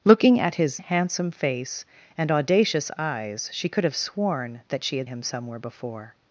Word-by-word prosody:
Looking 225 Hz, +4 st, +9 dB
at 175 Hz, -5 st, 0 dB
his 160 Hz, -1 st, 0 dB
handsome 175 Hz, -1 st, -1 dB
face 130 Hz, -5 st, -3 dB, 0.3 s
and 160 Hz, -1 st, -1 dB
audacious 160 Hz, +1 st, +3 dB
eyes 110 Hz, -9 st, -4 dB
she 175 Hz, -, -2 dB
could 210 Hz, +1 st, -1 dB
have 155 Hz, -6 st, +1 dB
sworn 130 Hz, -13 st, -2 dB
that 140 Hz, -1 st, -5 dB
she 140 Hz, -, -1 dB
had 130 Hz, -1 st, -6 dB
him 125 Hz, -1 st, -11 dB
somewhere 120 Hz, -2 st, -6 dB
before. 115 Hz, -1 st, -11 dB
150 Hz, 170 wpm, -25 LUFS, 120-175 Hz, 0.3 s, Looking